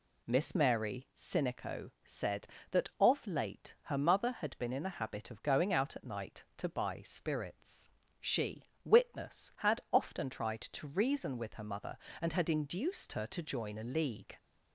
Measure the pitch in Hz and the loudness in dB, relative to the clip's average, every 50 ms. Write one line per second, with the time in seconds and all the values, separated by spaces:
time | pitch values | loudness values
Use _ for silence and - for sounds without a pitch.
0 | _ _ _ _ _ - 120 135 151 - - 175 147 127 120 110 110 107 110 117 | _ _ _ _ _ 2 2 4 4 4 4 4 6 6 4 4 0 -2 -4 -6
1 | - _ _ - - - - 170 139 127 120 - - 107 104 92 87 120 _ _ | -8 _ _ -8 -6 0 0 2 2 2 -2 -2 -6 -6 -6 -6 -6 -10 _ _
2 | _ - - - - 107 101 104 - - - - - - - 185 - - _ _ | _ -12 -6 -2 -2 -2 -2 -2 -6 -10 -18 -20 -12 2 2 2 2 2 _ _
3 | 196 226 285 - - 208 170 143 113 101 90 _ - - - _ _ - 147 139 | 6 6 6 4 -2 -2 -2 0 -2 -2 -4 _ -14 -14 -14 _ _ -2 0 2
4 | 143 165 185 208 - 247 240 - - 151 - _ 123 117 127 139 165 185 - - | 6 4 4 4 4 -2 -2 -2 -6 -6 -4 _ -4 -2 -2 -2 -4 -4 -4 -4
5 | 113 - - 104 - - 113 - - 147 135 139 175 208 185 135 139 139 - - | -6 -4 -4 -8 -8 -10 -12 -4 0 2 4 4 4 2 2 0 0 -2 -6 -10
6 | - 123 107 101 98 - _ - - _ _ - - 170 _ - 107 98 92 98 | -8 -6 -6 -6 -6 -6 _ -12 -12 _ _ -4 -4 -2 _ 0 0 0 -2 -4
7 | 104 - - - - 156 143 123 101 87 - _ - - - - - - _ _ | -8 -4 -4 -2 -2 0 -2 -2 -4 -6 -8 _ -20 -16 -14 -14 -14 -16 _ _
8 | _ _ _ _ - - - - 139 104 - - - _ _ _ _ 151 180 - | _ _ _ _ -2 0 2 2 2 0 -2 -8 -16 _ _ _ _ 8 8 8
9 | - - - 139 95 92 - - - - - - - 208 220 - - _ - 262 | 8 6 -6 -8 -8 -6 -6 -6 -6 -6 -6 0 2 2 2 2 -2 _ 2 2
10 | - - - - 156 131 - - 123 110 110 110 - - - - - 139 143 175 | 2 2 -4 -4 -4 -4 -4 -2 -2 -2 -2 -4 -6 -8 -8 -8 -10 -4 0 0
11 | 226 262 285 269 - 151 131 117 117 110 - - 107 107 101 101 - 104 101 - | 2 2 0 0 -2 -4 -4 -4 -4 -6 -6 -8 -6 -6 -6 -6 -6 -8 -10 -10
12 | - - - - 165 165 - 190 165 170 160 156 147 143 - 190 247 349 392 - | -14 -16 -8 -4 -4 0 0 0 2 2 2 0 0 -2 -2 -2 -2 -2 -2 -4
13 | - - - 113 107 - - - 156 - - 123 110 104 104 107 110 120 131 156 | -6 -4 -4 -4 -4 -2 -4 -6 -4 -4 -4 -4 -4 -4 -6 -6 -6 -2 0 0
14 | 160 135 110 104 110 - - - _ _ _ _ _ _ | 0 0 -2 -6 -12 -16 -18 -20 _ _ _ _ _ _